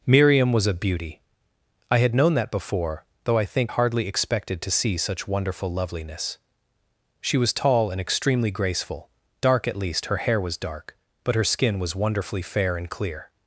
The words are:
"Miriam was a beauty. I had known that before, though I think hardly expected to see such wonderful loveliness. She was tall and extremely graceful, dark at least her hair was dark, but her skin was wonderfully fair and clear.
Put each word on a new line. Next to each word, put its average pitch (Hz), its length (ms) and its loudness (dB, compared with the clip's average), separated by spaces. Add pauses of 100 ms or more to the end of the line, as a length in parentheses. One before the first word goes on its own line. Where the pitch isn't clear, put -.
"Miriam 139 460 6
was 110 140 2
a 101 80 2
beauty. 87 480 -2 (680)
I 120 80 4
had 120 160 2
known 156 180 4
that 117 180 -2
before, 85 540 -4 (200)
though 117 120 2
I 107 80 2
think 123 260 -2
hardly 117 420 0
expected 98 540 -4
to 98 100 -6
see 98 240 0
such - 320 -6
wonderful 98 440 -4
loveliness. 85 680 -6 (800)
She - 160 -2
was 120 160 2
tall 117 380 2
and 92 100 -2
extremely 117 520 0
graceful, 90 580 -4 (320)
dark 131 260 4
at 101 80 -4
least 95 300 -4
her 98 120 -2
hair 113 220 2
was 90 160 -4
dark, - 400 -8 (280)
but 117 100 0
her 110 100 2
skin 104 360 0
was 87 160 -4
wonderfully 101 460 -2
fair 92 340 0
and 87 120 -6
clear. 82 440 -6 (140)